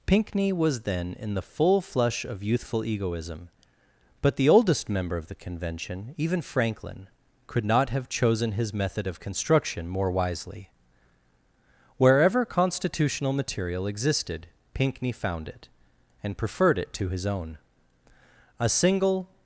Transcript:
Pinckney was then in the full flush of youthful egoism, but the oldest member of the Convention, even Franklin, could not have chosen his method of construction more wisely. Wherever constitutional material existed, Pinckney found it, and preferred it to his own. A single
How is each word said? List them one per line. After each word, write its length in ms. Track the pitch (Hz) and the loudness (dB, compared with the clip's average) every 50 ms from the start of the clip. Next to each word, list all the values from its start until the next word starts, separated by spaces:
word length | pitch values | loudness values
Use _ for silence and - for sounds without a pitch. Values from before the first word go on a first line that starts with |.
| _ | _
Pinckney 460 | - 185 214 214 - - 196 196 196 | 4 2 2 2 0 -2 0 0 0
was 300 | 190 170 160 160 135 117 | 2 2 2 2 0 0
then 340 | - 107 92 90 87 90 - - | -2 -2 -2 -2 -2 -4 -6 -8
in 160 | 110 107 101 | -6 -4 -4
the 60 | 95 | -4
full 400 | - - - - 151 180 196 196 | -4 -6 -2 2 4 4 4 2
flush 440 | 175 - - 135 120 120 - - - | 0 -2 0 0 2 2 0 -2 -6
of 180 | - 110 95 101 | -8 -8 -4 0
youthful 400 | 104 117 120 - - - 113 110 | 0 0 0 0 -2 -4 -2 -2
egoism, 680 | 113 110 98 98 90 85 82 80 85 80 82 87 85 _ _ _ _ _ _ _ _ _ _ _ _ _ _ | -2 -2 -2 -2 -4 -4 -4 -6 -8 -10 -12 -12 -18 _ _ _ _ _ _ _ _ _ _ _ _ _ _
but 140 | - 143 - | 0 0 2
the 140 | - 135 143 | 4 6 8
oldest 400 | 180 220 233 196 147 - - - | 8 8 6 6 0 0 0 -2
member 280 | 104 98 90 85 87 | -2 -2 0 -2 -4
of 100 | 85 80 | -4 -4
the 80 | - 92 | -8 -14
Convention, 800 | _ - - 87 85 87 85 82 82 - - 92 92 104 120 156 | _ -8 -10 -8 -6 -6 -6 -6 -6 -8 -8 -10 -10 -10 -12 -6
even 240 | - 151 160 180 175 | -4 -2 -2 -2 -4
Franklin, 680 | - - - 131 117 113 107 - - 90 95 95 95 - _ _ _ _ _ _ _ | -4 -2 0 0 0 0 -2 -6 -10 -12 -12 -12 -16 -18 _ _ _ _ _ _ _
could 180 | - - 120 107 | -4 -4 -2 2
not 240 | 104 110 123 135 123 | 4 4 4 4 2
have 200 | 113 135 127 - | -2 -4 -4 -4
chosen 440 | - - 127 113 113 107 117 113 101 | -2 2 2 2 4 2 0 -2 0
his 200 | 104 117 104 98 | -2 -2 -2 -2
method 340 | 104 98 95 - - 95 | -2 -2 -2 -2 -4 -4
of 120 | 92 85 - | -4 -6 -6
construction 680 | - 101 95 - - - 160 151 - - - - 82 | -10 -8 -6 -6 0 4 2 2 2 0 -8 -6 -6
more 240 | 85 92 95 98 92 | -4 -2 -2 0 0
wisely. 580 | 90 92 90 90 87 - - 90 95 98 95 _ _ _ _ _ _ _ _ _ _ _ _ _ _ _ _ _ _ _ _ _ _ _ _ _ _ | 2 0 0 0 -4 -6 -10 -14 -14 -16 -18 _ _ _ _ _ _ _ _ _ _ _ _ _ _ _ _ _ _ _ _ _ _ _ _ _ _
Wherever 480 | _ 131 127 131 139 156 185 202 254 240 | _ 6 6 8 8 6 4 4 2 -2
constitutional 880 | - - 180 180 185 - - - 175 - - 151 139 - - 143 135 135 | 0 2 0 2 2 0 -4 -6 -4 0 0 0 0 0 -2 -2 -2 -2
material 540 | 139 131 - - 107 92 87 87 92 95 | -2 -4 -4 -4 -4 -4 -2 -2 -2 -2
existed, 600 | 104 104 104 120 151 147 - - - 82 80 82 - _ _ _ _ _ | -4 -4 -2 0 0 0 0 -2 -4 -8 -8 -10 -16 _ _ _ _ _
Pinckney 380 | - 135 135 - - 127 127 | -2 -2 -2 -2 -2 -4 -4
found 360 | 117 - - 98 87 82 78 | -4 -2 -4 -4 -4 -4 -6
it, 220 | 73 - - - _ _ _ _ _ _ _ _ _ _ _ - | -10 -14 -16 -20 _ _ _ _ _ _ _ _ _ _ _ -6
and 140 | 104 95 | -6 -4
preferred 400 | - 113 107 - - 185 180 131 | -4 -6 -6 0 2 2 4 4
it 160 | 90 - - - | 2 -2 -6 -6
to 160 | - 101 87 | -4 -4 -4
his 160 | 95 90 90 | -2 -2 -2
own. 320 | 101 101 95 82 80 78 - _ _ _ _ _ _ _ _ _ _ _ _ _ _ _ _ _ _ _ _ | -2 -2 -2 -6 -8 -12 -14 _ _ _ _ _ _ _ _ _ _ _ _ _ _ _ _ _ _ _ _
A 100 | 120 113 | -2 0
single 600 | - - - 185 196 190 190 190 190 190 185 _ _ _ _ | 2 4 4 4 4 4 2 2 2 0 -4 _ _ _ _